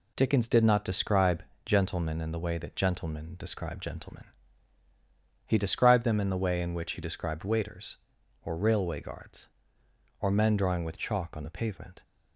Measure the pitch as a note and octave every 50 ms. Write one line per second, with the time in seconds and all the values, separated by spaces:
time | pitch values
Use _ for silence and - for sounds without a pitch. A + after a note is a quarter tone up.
0 | _ _ _ - C3+ B2+ - B2+ A2+ - - A#2+ A2 A2 G#2+ G#2 - - F#2 -
1 | - - G#2+ G2 F#2+ F2+ F2 E2+ - - - _ _ - G#2 G2+ F#2+ F#2 - F2+
2 | E2+ D#2+ D#2+ E2 D#2+ D#2+ D#2+ E2 E2+ E2+ E2+ E2 D#2+ D#2 _ - G2 F#2 F2+ -
3 | - D#2+ D#2 D2+ D#2 E2 E2+ - D#2+ - - - F2 D#2+ - - - - - E2+
4 | - - - - - - _ _ _ _ _ _ _ _ _ _ _ _ _ _
5 | _ _ _ _ _ _ _ _ _ - A2+ G#2 G#2 - - - B2+ B2 B2 A#2+
6 | A#2 B2 A2 G#2 G2+ G2 F#2+ F#2 F#2+ F2+ F2+ F2 F2 F2 E2+ E2+ E2+ - - -
7 | E2 E2 - - - D#2+ D#2 D#2+ - F#2+ A2+ A2+ G2+ - - - - - - _
8 | _ _ _ _ _ _ _ _ _ E2+ E2 E2 F#2+ A2 A2 G#2 F#2+ E2+ D#2+ D2
9 | D2+ - - - - - - - - _ _ _ _ _ _ _ _ _ _ _
10 | _ _ _ _ - G2 G2 G#2 G#2+ A2 G#2+ G2 G2 F#2 F2+ F2 E2+ E2 D#2+ -
11 | - - A2 F#2+ E2+ - - D#2 D2 D#2 - - A#2 A2 F#2+ - - - F2 -
12 | _ _ _ _ _ _ _